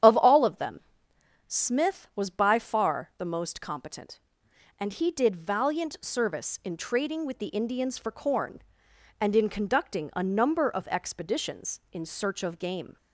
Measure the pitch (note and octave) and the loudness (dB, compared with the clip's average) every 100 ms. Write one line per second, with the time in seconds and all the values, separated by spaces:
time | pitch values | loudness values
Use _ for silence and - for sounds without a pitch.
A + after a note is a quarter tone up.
0 | A3+ A3+ B3 D4 A#3 - A#2 F#2+ _ _ | 10 10 8 8 6 0 -8 -8 _ _
1 | _ _ _ _ _ - - B3 F4 - | _ _ _ _ _ -6 -2 0 0 -2
2 | - - G3 - G3+ A3+ - G#3+ F#3 C3+ | -10 -6 -6 2 4 4 2 2 2 0
3 | - _ F3 E3 E3+ - - C#3+ D3+ - | -6 _ -4 -4 -4 -8 -8 -8 -10 -14
4 | - - _ _ _ _ - _ G3+ G3+ | -16 -20 _ _ _ _ -20 _ -8 -2
5 | E4+ E4 A#3+ F3+ E3 G#3 C4+ D#4 D#4+ - | -2 2 2 2 -2 0 0 0 -4 -8
6 | - B3+ A3 D3+ - - F#3+ E3 - A#3+ | -8 -2 -2 -2 -8 -10 -8 -8 -2 -2
7 | D4 D#4+ D4+ C4 G#3 G#3 A3+ B3 B3+ B3 | -2 -4 -6 -6 -6 -4 -4 -2 -4 -4
8 | A#3 - C#4+ B3 C3+ - - _ _ _ | -10 -4 -2 0 -2 -8 -20 _ _ _
9 | - _ G#3 G#3+ G#3 G3+ G3+ C4 - F#3 | -20 _ 2 2 2 -2 0 0 0 -6
10 | D3+ - F#3 G3 B3+ D#4+ C#4 - - F3+ | -4 -2 0 2 2 2 0 -2 -4 -6
11 | - - E3+ D4 - F#2 - - _ F3 | -6 -10 -4 -4 -4 -8 -10 -12 _ -10
12 | E3 - G3+ F#3+ F#3 E3+ F3+ F#3 C3 - | -10 -4 -4 -2 -6 -4 -6 -6 -8 -16
13 | _ | _